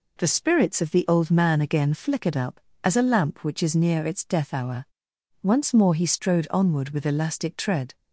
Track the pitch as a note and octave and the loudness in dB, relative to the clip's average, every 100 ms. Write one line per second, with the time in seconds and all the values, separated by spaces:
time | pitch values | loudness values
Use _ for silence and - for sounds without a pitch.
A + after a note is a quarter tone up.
0 | _ - D#3+ - - E4+ G#3 - D#3+ F3+ | _ -4 -2 0 0 2 2 0 0 0
1 | F3 E3+ D#3+ E3+ E3+ D#3 D3 D#3+ C#3+ D#3 | 2 2 4 2 4 2 2 0 0 -2
2 | - C#4 F#3 C#3+ B2+ - _ _ F#3+ A#3+ | -2 -2 -2 -4 -6 -10 _ _ 0 0
3 | B3+ A#3 - - D#3 - E3 E3 E3+ D#3+ | 2 2 0 -4 -8 -2 0 2 2 0
4 | D#3 - - E3+ C#3+ C3+ B2+ B2 - _ | -2 -6 -4 -4 -2 -6 -6 -8 -12 _
5 | _ _ _ _ F#3 B3+ - A#3 F#3+ D#3+ | _ _ _ _ 0 0 2 4 4 2
6 | E3+ - G3 F3 E3 F#3 F#3+ D3 C#3 D3 | -2 -2 0 0 0 0 2 0 -2 -4
7 | D3 D3 D#3+ - D#3+ - - E3 B2+ - | -2 -2 -4 -4 -8 -6 -4 -2 -4 -14
8 | _ | _